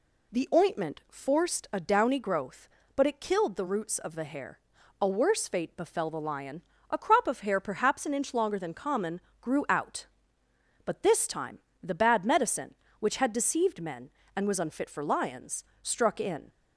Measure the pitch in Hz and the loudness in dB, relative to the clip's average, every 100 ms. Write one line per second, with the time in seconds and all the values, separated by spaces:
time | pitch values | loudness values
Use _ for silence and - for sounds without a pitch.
0 | _ _ _ 233 269 320 403 - 165 - | _ _ _ -4 2 4 4 2 -6 -8
1 | _ - - 294 339 - - 196 156 202 | _ -8 2 2 2 -4 -6 -8 2 2
2 | 233 269 202 170 131 - - _ _ - | 4 0 0 -2 -2 -14 -20 _ _ 2
3 | 277 - - 381 370 185 180 202 214 - | 2 0 -2 0 0 -2 -4 -4 -4 -6
4 | - 160 151 147 117 - _ _ - _ | -6 -8 -8 -8 -12 -16 _ _ -20 _
5 | 196 190 294 440 - 190 160 - 170 - | 0 4 2 2 0 -4 -4 -8 -8 -4
6 | 160 160 151 143 139 156 _ _ _ 302 | -4 -4 -4 -6 -8 -12 _ _ _ -6
7 | - 453 427 247 208 196 - 185 254 294 | 4 4 4 -4 -2 -2 -2 0 0 0
8 | 330 277 269 240 220 202 175 165 285 277 | -4 -4 -2 -2 -2 -2 -6 -8 -4 -2
9 | 165 175 _ _ 240 277 - 175 - - | -2 -6 _ _ 0 0 2 0 0 -14
10 | - _ _ _ _ _ _ _ - 170 | -16 _ _ _ _ _ _ _ -8 0
11 | 381 440 - 160 123 - _ _ 165 165 | 4 4 2 -4 -6 -10 _ _ -8 2
12 | 226 233 196 320 240 - 135 _ _ _ | 4 4 4 2 2 -2 -6 _ _ _
13 | 214 - 262 220 - 320 370 - 165 123 | -2 2 0 2 0 2 2 0 -8 -8
14 | 131 _ _ - 202 196 160 - - - | -14 _ _ -2 0 0 -2 -4 -8 -6
15 | 147 294 214 123 - - _ _ - - | -2 0 -2 -8 -12 -12 _ _ -8 0
16 | 226 - 208 151 - _ _ | 0 0 -4 -4 -8 _ _